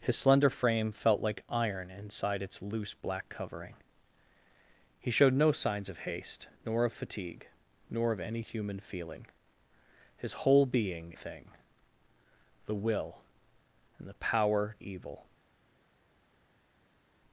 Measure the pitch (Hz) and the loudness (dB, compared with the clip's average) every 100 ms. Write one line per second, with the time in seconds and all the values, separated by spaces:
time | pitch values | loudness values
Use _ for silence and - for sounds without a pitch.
0 | - - 135 139 139 - 120 113 110 - | 2 4 6 6 6 4 0 2 0 2
1 | 117 107 107 104 - 117 113 95 92 95 | 4 4 2 -2 -4 -2 0 -2 -8 -10
2 | 101 - 101 101 95 - 101 110 101 - | -2 0 0 0 -2 -4 -4 -4 -4 -6
3 | - 95 - - 92 87 87 - _ _ | -4 -4 -6 -8 -8 -8 -10 -14 _ _
4 | _ _ _ _ _ _ _ _ _ _ | _ _ _ _ _ _ _ _ _ _
5 | 127 - 135 131 156 139 117 104 98 87 | -2 6 6 8 4 4 0 0 -4 -6
6 | - 87 - - - - 117 113 120 - | -6 -6 -6 -10 -12 -10 -4 0 0 -2
7 | - - 87 90 - _ _ _ - 113 | -6 -6 -6 -10 -18 _ _ _ -6 -2
8 | 117 104 87 117 113 113 104 98 - 90 | 0 0 -2 -4 -4 -4 -4 -6 -8 -8
9 | 82 80 - _ _ _ _ _ _ - | -8 -10 -14 _ _ _ _ _ _ -20
10 | - _ 117 - 135 139 135 123 101 85 | -20 _ -8 0 6 6 6 2 0 -4
11 | 85 82 85 80 - - _ _ _ _ | -10 -12 -12 -12 -18 -20 _ _ _ _
12 | _ _ _ _ _ _ - 104 110 104 | _ _ _ _ _ _ -6 -2 2 0
13 | 82 - - _ _ _ _ _ _ _ | -2 -10 -20 _ _ _ _ _ _ _
14 | 98 - - 113 107 104 104 107 104 92 | -14 -8 -2 2 2 2 -2 -6 -10 -10
15 | 82 71 - _ _ _ _ _ _ _ | -10 -14 -18 _ _ _ _ _ _ _
16 | _ _ _ _ _ _ _ _ _ _ | _ _ _ _ _ _ _ _ _ _
17 | _ _ _ | _ _ _